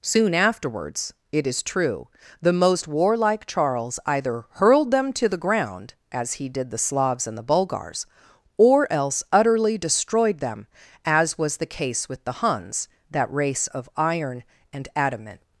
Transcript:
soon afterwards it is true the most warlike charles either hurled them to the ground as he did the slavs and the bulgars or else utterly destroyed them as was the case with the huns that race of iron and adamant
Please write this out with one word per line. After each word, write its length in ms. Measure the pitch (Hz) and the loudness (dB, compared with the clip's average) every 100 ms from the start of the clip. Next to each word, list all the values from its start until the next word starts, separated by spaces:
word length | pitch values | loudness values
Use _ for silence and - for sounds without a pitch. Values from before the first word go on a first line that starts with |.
soon 320 | - 220 214 | 0 2 2
afterwards 800 | 170 208 - 139 107 76 - - _ _ | 2 2 0 -8 -6 -8 -8 -10 _ _
it 140 | 151 | -2
is 160 | 139 123 | -2 -4
true 460 | - 190 156 87 - _ - - | -4 -2 -2 -2 -10 _ -20 0
the 120 | 170 | 0
most 340 | 175 180 180 - | 4 4 2 -2
warlike 580 | 147 185 226 214 214 | 0 2 4 2 0
charles 540 | - - 147 123 120 - | -4 0 0 0 -4 -6
either 400 | - 139 131 117 - | -2 0 0 -4 -8
hurled 400 | - 202 277 269 | 2 6 6 6
them 220 | 262 269 | 2 0
to 160 | - 220 | -2 -2
the 80 | 180 | 0
ground 560 | 170 214 117 92 101 _ _ | -2 -2 -2 -8 -16 _ _
as 220 | 127 120 | -6 -6
he 160 | - 135 | -6 -6
did 220 | 131 127 | -6 -6
the 60 | 117 | -4
slavs 500 | - 139 131 127 113 | -2 0 0 0 -6
and 100 | 110 | -8
the 60 | |
bulgars 640 | 113 165 190 104 82 - - _ - _ _ - | 0 0 0 -6 -8 -12 -12 _ -20 _ _ 4
or 340 | 233 277 285 | 6 6 4
else 320 | 156 139 - - | 0 0 -4 2
utterly 460 | 190 220 226 220 220 | 4 4 4 2 -2
destroyed 640 | 165 - - 226 226 160 | -2 -2 0 0 0 0
them 280 | 127 107 107 _ - _ | -6 -8 -14 _ -20 _
as 320 | - 156 165 - | 0 2 2 0
was 200 | 151 - | -4 -2
the 80 | |
case 440 | 165 - 135 117 - | -8 -4 -4 -4 -6
with 160 | 131 | -8
the 80 | - | -8
huns 540 | - 233 117 90 - - _ _ | -2 -2 -2 -4 -8 -10 _ _
that 200 | 151 123 | -2 -2
race 360 | 143 143 131 - | 0 -2 -2 -6
of 220 | 135 120 | -6 -8
iron 480 | - 160 170 143 123 - _ _ | -2 0 0 -4 -8 -14 _ _
and 140 | 139 135 | -12 -8
adamant 460 | - 139 120 107 101 _ _ | -2 -2 -2 -12 -18 _ _